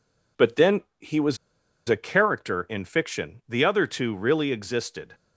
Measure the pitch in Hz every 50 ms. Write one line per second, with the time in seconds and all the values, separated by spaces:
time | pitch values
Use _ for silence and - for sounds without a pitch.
0 | _ _ _ _ _ _ _ - 123 117 - - 156 190 208 196 - _ _ _
1 | - - 151 156 143 147 135 - _ _ _ _ _ _ _ _ _ - 110 98
2 | - - - 185 214 214 143 - _ - 98 90 90 - 113 101 95 - - 165
3 | 160 - - - 82 76 85 117 _ - 120 120 147 185 208 208 170 - - -
4 | 131 117 107 90 101 120 156 156 151 143 127 107 101 - 123 120 - - _ 90
5 | 71 - - _ _ _ _